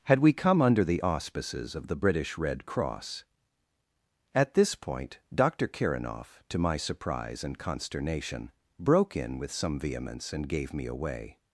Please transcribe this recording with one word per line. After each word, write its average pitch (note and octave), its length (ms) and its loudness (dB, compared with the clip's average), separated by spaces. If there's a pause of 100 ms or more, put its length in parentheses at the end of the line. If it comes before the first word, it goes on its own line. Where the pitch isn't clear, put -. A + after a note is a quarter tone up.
Had C3+ 140 8
we D3+ 140 8
come F#3 300 4
under A#2 200 8
the E2+ 180 2
auspices C#2+ 720 -4
of D2 120 -8
the E2 80 -2
British D#2+ 420 0
Red C#2+ 280 -4
Cross? - 600 -6 (1080)
At C3+ 200 2
this G3+ 200 4
point - 460 -8 (140)
Doctor C3+ 340 2
Kiranoff, A#1+ 800 -4
to F#2 100 -4
my E2+ 200 2
surprise A#1+ 680 -6
and C#2 140 -6
consternation, C#2+ 920 -6 (280)
broke F3+ 380 4
in C2 200 -4
with C#2 140 -6
some D2+ 260 -4
vehemence B1 540 -6
and D2+ 160 -4
gave C#2+ 260 -4
me C#2 120 -6
away. B1+ 540 -8 (140)